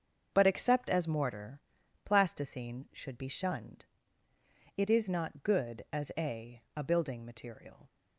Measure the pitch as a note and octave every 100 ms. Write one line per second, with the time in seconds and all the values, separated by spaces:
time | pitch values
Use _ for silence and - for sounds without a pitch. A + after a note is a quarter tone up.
0 | _ _ _ G3+ F#3+ F#3 - B3 - F3+
1 | E3 D#3 C3+ G#2 G#2 C#3 _ _ _ _
2 | - G3+ F#3+ - C#3+ C3 A#2+ A#2+ C#3+ -
3 | - A#2+ C3 - F#3 C3+ A2 - - _
4 | _ _ _ _ _ _ _ - G3+ A3+
5 | G#3+ F3 D#3+ C#3+ - F#3+ A#2+ A#2 - D3+
6 | D3 - D#3 A2+ A#2 A#2+ _ - C#3 E3+
7 | D3+ A#2+ A#2 - A#2+ A2+ F2 F2 - _
8 | _